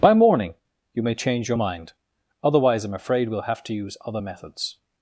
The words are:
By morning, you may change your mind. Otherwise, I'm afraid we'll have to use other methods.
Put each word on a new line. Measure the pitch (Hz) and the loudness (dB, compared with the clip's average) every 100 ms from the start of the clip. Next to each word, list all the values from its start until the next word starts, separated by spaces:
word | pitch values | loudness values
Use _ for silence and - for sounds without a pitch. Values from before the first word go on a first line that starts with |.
By | 196 | 6
morning, | 220 226 143 92 - _ _ _ | 6 6 4 -2 -10 _ _ _
you | 120 | -4
may | 117 | -4
change | 113 135 120 117 | -2 -2 -2 -2
your | 113 | -2
mind. | 101 85 82 _ _ _ _ _ | -2 -6 -14 _ _ _ _ _
Otherwise, | 151 147 131 113 | 2 4 4 2
I'm | 107 | -2
afraid | 98 - 127 117 | -8 -2 -2 0
we'll | 107 | -4
have | 107 113 | -4 -8
to | - | -6
use | 107 98 - | -8 -8 -10
other | - 110 | -8 -8
methods. | 98 90 78 - - - _ _ | -8 -12 -16 -10 -10 -10 _ _